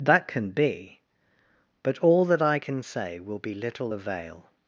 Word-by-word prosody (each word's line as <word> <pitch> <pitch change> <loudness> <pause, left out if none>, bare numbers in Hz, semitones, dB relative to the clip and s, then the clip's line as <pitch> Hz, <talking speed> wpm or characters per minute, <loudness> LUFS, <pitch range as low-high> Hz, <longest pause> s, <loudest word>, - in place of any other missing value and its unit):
"That 150 +6 +6
can 110 -7 -4
be; 145 +9 -1 0.8
but 130 - -1
all 175 +2 +7
that 170 -2 +3
I 150 -1 +4
can 135 -2 -4
say 85 -7 -7
will 105 +4 -9
be 105 0 -7
little 120 +2 -5
avail. 85 -5 -8
120 Hz, 165 wpm, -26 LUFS, 100-150 Hz, 0.8 s, all